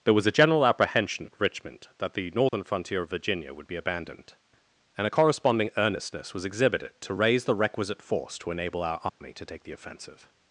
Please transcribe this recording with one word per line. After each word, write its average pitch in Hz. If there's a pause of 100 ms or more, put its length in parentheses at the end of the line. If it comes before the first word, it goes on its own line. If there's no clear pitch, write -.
There 110
was 104
a 107
general 156
apprehension 107
at -
Richmond - (120)
that 92
the 90
northern 117
frontier 92
of 82
Virginia 85
would 73
be 87
abandoned, 82 (640)
and 101
a 107
corresponding 123
earnestness 101
was 92
exhibited 104
to -
raise 113
the 120
requisite 101
force -
to -
enable 87
our 82
army 71
to 82
take 80
the 78
offensive. - (220)